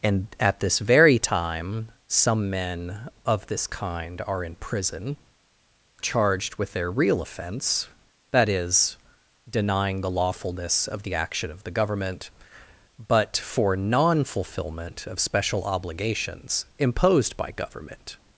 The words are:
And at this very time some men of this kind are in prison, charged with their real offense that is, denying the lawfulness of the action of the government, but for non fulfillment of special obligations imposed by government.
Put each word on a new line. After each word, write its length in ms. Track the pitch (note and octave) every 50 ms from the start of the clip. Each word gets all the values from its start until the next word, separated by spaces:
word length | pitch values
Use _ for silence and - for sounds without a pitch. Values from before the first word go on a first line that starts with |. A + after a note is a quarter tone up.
| -
And 320 | G#2+ G2+ F#2+ G2 - - -
at 200 | A2+ G2+ - -
this 200 | - F#2 - -
very 400 | A2 G#2 B2 D3 E3 D#3+ C3 A2+
time 720 | - - G#2+ F2 E2+ E2 E2 E2 E2+ F#2 G#2 A2+ A2 A2 - _ _
some 420 | _ - - - A#2+ A2 A2 G#2 G2
men 600 | F#2+ F#2+ F#2 F2+ F2 E2+ F2 F2 G2 G#2 A#2+ - _ _ _
of 220 | B2 A2 G#2 -
this 200 | - G#2 - -
kind 540 | - - - G#2 F#2 E2+ E2+ D#2+ E2+ F2+ F2+ G2
are 160 | - G2 F#2 F2
in 120 | E2 E2
prison, 640 | - - - - G#2 F#2 - - D#2+ F#2 C3 D3 - _ _ _ _ _ _ _ _ _ _ _ _ _ _ _ _
charged 540 | - - - A#2+ G#2+ G2+ F#2+ F#2 - - -
with 160 | - G2+ -
their 180 | - F#2+ F2 F2
real 300 | F#2+ B2 E3 G3 D#3 F#2
offense 680 | D#2+ - - - E2+ F2 F#2+ C3 - - - - - - - _ _ _ _ _ _ _
that 180 | - B2+ A#2 G#2
is, 480 | G2 F2+ F2 F2 - - - - - - _ - _ _ _ _ _ _ _ A#2
denying 520 | - A2+ G#2 G2+ G2 G2 G2 G2 F#2+ F#2+
the 100 | F#2 F#2
lawfulness 760 | F#2 F2+ F2+ F#2 F#2 - - F#2+ F2+ F2+ F2 E2+ - - -
of 160 | - - G#2+
the 120 | G2+ G2 F2
action 360 | D#2+ D#2+ - - - - E2
of 120 | D#2 F2+
the 80 | - F#2
government, 600 | F2+ A2 A2 G#2 G#2 G2+ F#2+ F#2+ F#2 F2 - - - - - - - - - - - _ _ _ _ - A2+
but 300 | - B2 A2 G#2 - -
for 400 | - - - - C3 A2 G2 F#2+
non 480 | F#2+ G2 G#2 A#2+ C3 D#3 E3+ E3 D#3 C3+
fulfillment 800 | - - G#2+ F2+ - - - E2+ E2+ D#2 E2 E2 E2+ - - -
of 120 | - G2 F#2
special 460 | - - - G2+ G2 - - G2+ F2+
obligations 1000 | G2 F#2+ F2+ F2+ F2 E2 E2+ G2+ A2+ A#2 - - - - - - - - - - - _ -
imposed 580 | C#3+ B2+ A#2 - - F#3 F#3+ D3 A#2 - -
by 140 | - - -
government. 680 | - - - - - - - - - - - - - _ _ _ _